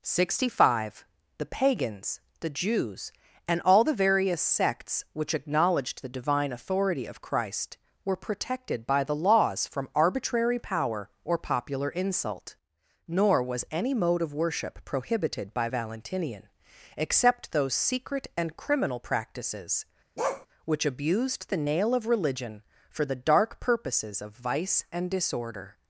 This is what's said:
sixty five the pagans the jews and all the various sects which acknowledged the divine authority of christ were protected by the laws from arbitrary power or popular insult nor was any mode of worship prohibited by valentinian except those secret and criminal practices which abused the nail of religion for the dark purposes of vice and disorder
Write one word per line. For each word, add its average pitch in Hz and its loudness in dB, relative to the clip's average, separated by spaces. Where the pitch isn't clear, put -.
sixty - 0
five 117 4
the 151 -4
pagans 143 -2
the 165 -4
jews 147 -4
and 175 0
all 196 8
the 285 2
various 190 2
sects - -2
which 151 -2
acknowledged 151 0
the 131 -10
divine 143 0
authority 185 0
of - -12
christ - -4
were 190 2
protected 180 -4
by 139 4
the 147 0
laws 156 4
from 139 -6
arbitrary 233 2
power 127 -2
or 170 2
popular 139 -2
insult 180 -4
nor 175 4
was 127 -4
any 214 -2
mode 175 2
of 151 -2
worship 156 -4
prohibited 135 -2
by 120 0
valentinian 117 -4
except - 2
those 139 0
secret - -4
and 165 -4
criminal 180 -2
practices - -4
which 156 0
abused 156 0
the 160 0
nail 160 2
of 226 0
religion 135 0
for - -2
the 131 -2
dark 156 4
purposes 127 -2
of 107 -12
vice 131 -2
and 175 -4
disorder 117 -4